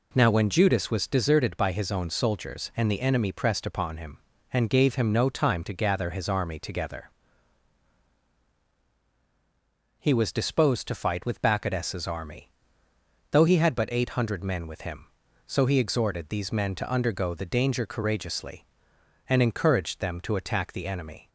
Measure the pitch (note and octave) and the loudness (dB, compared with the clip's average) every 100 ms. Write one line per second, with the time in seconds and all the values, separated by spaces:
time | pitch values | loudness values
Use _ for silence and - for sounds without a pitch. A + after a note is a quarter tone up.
0 | _ C3 A#2 G#2+ G#2+ D#3+ F#3+ A#2 - A2 | _ 4 4 6 2 4 4 4 0 -4
1 | - C3 A#2 D3+ A#2+ - G2 F2+ G2 G2 | 0 0 2 2 2 0 -2 0 -2 -2
2 | E2+ - A#2 G#2+ C2+ - - - A2 G2+ | -2 -2 -2 -2 -6 -10 -8 -2 0 2
3 | C3 C3 G2+ - A#2+ G#2 G2+ - E2+ D#2+ | 0 0 0 0 -2 0 -4 -4 -6 -6
4 | D#2+ - _ _ _ B2+ A2+ B2+ C3+ B2+ | -12 -14 _ _ _ 0 2 4 4 2
5 | A2+ G#2+ C3 - C#3 F2+ - F#2 G#2 G2 | 2 2 2 0 0 0 -4 -2 0 0
6 | F2 F2+ F2 F#2+ E2+ D#2 - F2+ D#2 B1 | -2 -4 -2 -2 -2 -6 -8 -6 -6 -10
7 | - _ _ _ _ _ _ _ _ _ | -16 _ _ _ _ _ _ _ _ _
8 | _ _ _ _ _ _ _ _ _ _ | _ _ _ _ _ _ _ _ _ _
9 | _ _ _ _ _ _ _ _ _ _ | _ _ _ _ _ _ _ _ _ _
10 | D3+ B2 G#2+ - - - D3+ B2 - - | 2 2 2 0 -2 2 2 2 -4 -4
11 | F#2+ F2 B2 A2 A#2 G#2 G2+ F2+ - F2+ | -2 -2 -4 0 0 2 0 -2 -4 -6
12 | E2 E2 D#2 D#2+ - _ _ _ _ _ | -6 -6 -8 -14 -20 _ _ _ _ _
13 | _ _ _ C#3+ D#3+ F3 E3 A#2+ G#2+ A#2+ | _ _ _ 4 6 6 4 2 0 0
14 | B2 - A2 F#2+ F#2+ F2+ E2 D#2+ F2 D2 | 0 -2 -2 -2 -2 -4 -6 -8 -8 -10
15 | - _ _ _ - - C3 C#3 A2 B2 | -16 _ _ _ -4 0 4 2 2 0
16 | A2 F2 D#2 G#2+ F#2+ A2 G2+ F#2+ - B2+ | 0 -2 -4 -6 -2 -2 -2 -2 -2 0
17 | A#2+ G2 F2+ E2+ F#2 B2 C3+ C3 A2 - | 0 0 -4 -2 -2 0 0 -2 -4 -2
18 | G#2+ G#2+ E2+ - C#2 - _ _ _ _ | -2 -2 -4 -8 -10 -14 _ _ _ _
19 | _ _ - C3 A#2+ - E3 A#2+ E2+ - | _ _ 0 2 2 2 2 2 -2 -6
20 | F#2 F2 - G2+ - G2+ F2+ G2+ E2 F#2+ | -6 -6 -2 -4 -2 -4 -4 -6 -6 -6
21 | D#2 D#2 _ | -8 -14 _